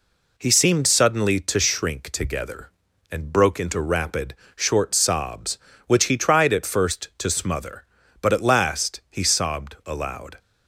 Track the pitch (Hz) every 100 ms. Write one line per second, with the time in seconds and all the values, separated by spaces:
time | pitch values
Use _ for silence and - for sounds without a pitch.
0 | _ _ _ _ 127 - 175 165 131 -
1 | 117 113 101 98 - 101 - - 87 69
2 | - - 67 67 60 - - _ _ _
3 | _ 82 76 98 98 - 87 82 78 85
4 | 76 76 67 - - - - 110 - -
5 | - 80 65 60 - - _ - - 120
6 | - 127 - 156 151 98 - 104 90 -
7 | - - 92 - 92 78 - - _ _
8 | _ _ 107 107 117 127 87 73 - -
9 | _ - 90 - 85 76 71 - - 76
10 | 69 62 - - _ _